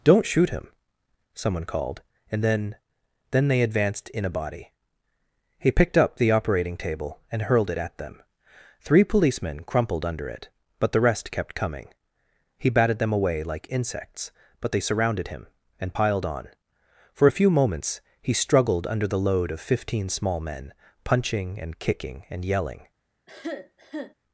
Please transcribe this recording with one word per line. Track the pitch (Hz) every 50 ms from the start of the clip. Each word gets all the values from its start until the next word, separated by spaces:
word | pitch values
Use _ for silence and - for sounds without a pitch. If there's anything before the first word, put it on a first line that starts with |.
| _
"Don't | - 180 220 -
shoot | - - 156 175 -
him," | - 71 - - _ _ _ _ _ _ _ _ _ _ _ _ _
someone | - - 113 92 85 80
called. | - - 82 67 62 - - _ _ _ _ _ _
And | 107 107 110
then | 110 110 107 104 104 104 _ _ _ _ _ _ _ _ _ _ _
then | - 131 143
they | 143 135 123
advanced | 120 113 107 110 104 101 101 - _ -
in | - 117 98
a | 92
body. | 82 82 78 73 73 - - _ _ _ _ _ _ _ _ _ _ _ _ _ _ _ _ _ _ _
He | - 135
picked | - - 175 - -
up | 170 131 - _
the | - 123 110
operating | 110 110 - - 101 90 87 87 87
table | - - 90 78 76 76 73 - _ _ _
and | - 110 110
hurled | - 127 117 104 95
it | 85
at | 82 82 - _
them. | - 76 - - - _ _ _ _ _ _ - - - - _ _
Three | _ - 143 185 202
policemen | - - 208 175 139 - - - 82 71 71
crumpled | - - - 127 117 - 95 82 82
under | 85 82 78 73
it, | 64 57 - - - _ _ _ _ _ _
but | - 110 -
the | 113
rest | 117 120 107 - - -
kept | - - 87 - -
coming. | - - 87 76 67 - - _ _ _ _ _ _ _ _ _ _ _ _ _
He | _ - 127
batted | 117 120 113 113 113
them | 110 117 110 107
away | 104 98 90 82 78 78
like | 82 78 78 - -
insects, | 131 131 120 - - - - _ _ - - - _ _ _ _ _ _
but | - -
they | - 101
surrounded | - - 107 107 113 117 113 95 87
him | - 87 62 53 - _ _ _ _ _ _
and | - 92
piled | - - 107 107 101 98 87
on. | 82 73 65 - - _ _ _ _ _ _ _ _ _ _ _ _
For | _ - 147
a | 139 -
few | - 196 196
moments | 170 143 135 113 85 73 - - - - _ _ _ _
he | _ - 117
struggled | - - - - 135 123 120 92 85 87
under | - 110 107 104
the | 95 104 95
load | 98 98 98 92 87 82
of | 80 80
fifteen | - - 127 113 - - - 110 95 92
small | - - 104 95 90 82
men, | 80 78 73 67 67 69 - _ _ _ _ _
punching | _ - 135 127 120 - - 104 92 90 98 104
and | 80 82 78 _
kicking | - - - - - 67 64 - - _
and | 85 90 90
yelling. | 92 95 98 87 69 55 50 - _ _ _ _ _ _ _ _ - - - - 320 302 202 - _ _ _ _ _ - 311 247 - _ _ _ _